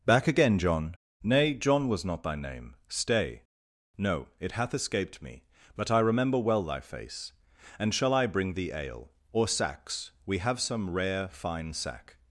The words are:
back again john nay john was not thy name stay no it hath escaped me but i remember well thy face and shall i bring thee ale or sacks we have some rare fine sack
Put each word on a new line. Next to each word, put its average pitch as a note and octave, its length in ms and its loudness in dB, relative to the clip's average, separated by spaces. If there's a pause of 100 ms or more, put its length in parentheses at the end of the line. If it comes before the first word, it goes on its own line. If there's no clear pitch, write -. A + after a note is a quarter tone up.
back A#2 220 6
again C3+ 300 6
john E2 380 2 (260)
nay C#3+ 320 4
john C#3 340 2
was G2 160 0
not F2 200 -4
thy D#2 120 -2
name B1+ 400 -10 (140)
stay E2+ 540 0 (540)
no F#2+ 300 0 (120)
it F2+ 140 -6
hath A#2+ 200 -4
escaped - 480 -4
me B1+ 220 -14 (320)
but G#2 160 -4
i A2+ 80 6
remember B2 400 2
well A2 240 2
thy C#2+ 160 -4
face - 540 -12 (440)
and G#2+ 160 0
shall C3+ 200 2
i C3 120 4
bring F#2 300 0
thee F2+ 160 -2
ale B1+ 400 -8 (200)
or A2+ 160 2
sacks - 640 -4 (140)
we G2 140 0
have B2 200 -2
some G#2+ 300 -2
rare F#2+ 380 -2
fine E2 460 -6
sack - 440 -10 (140)